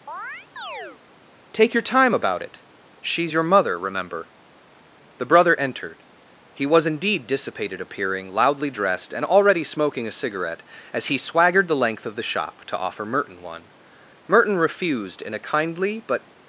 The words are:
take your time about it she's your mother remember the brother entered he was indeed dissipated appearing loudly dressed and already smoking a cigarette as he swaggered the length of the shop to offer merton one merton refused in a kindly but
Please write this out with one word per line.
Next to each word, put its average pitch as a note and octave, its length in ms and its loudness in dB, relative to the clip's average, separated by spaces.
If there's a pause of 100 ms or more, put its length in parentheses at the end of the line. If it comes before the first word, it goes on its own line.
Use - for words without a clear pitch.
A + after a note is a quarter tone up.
(1500)
take A#3 220 4
your A#3 80 2
time B3 340 4
about F#2+ 300 0
it - 180 -14 (400)
she's E3 340 -4
your D#3+ 120 2
mother D#3+ 360 4
remember F2+ 520 -6 (880)
the B2+ 80 -4
brother E3+ 320 8
entered A#2+ 460 -6 (500)
he C#3 100 -2
was D#3 220 6
indeed D#3 400 -2
dissipated G#2+ 520 -4
appearing F#2+ 520 -4
loudly C#3 400 0
dressed F#2+ 420 -4
and B2+ 100 -4
already F#3+ 400 4
smoking C#3+ 440 -2
a G#2 40 -6
cigarette F#2+ 520 -6 (280)
as A#2 140 -4
he C3+ 140 -2
swaggered F3 480 2
the D#3+ 80 2
length A#2 320 -2
of G#2+ 80 -8
the A2+ 80 -4
shop - 420 -6
to - 120 -6
offer - 280 -6
merton G#2 380 -4
one E2+ 260 -14 (580)
merton G#3 300 4
refused D3 640 -2
in G#2+ 140 -8
a G#2 100 -10
kindly E3 540 -2
but - 280 -4 (220)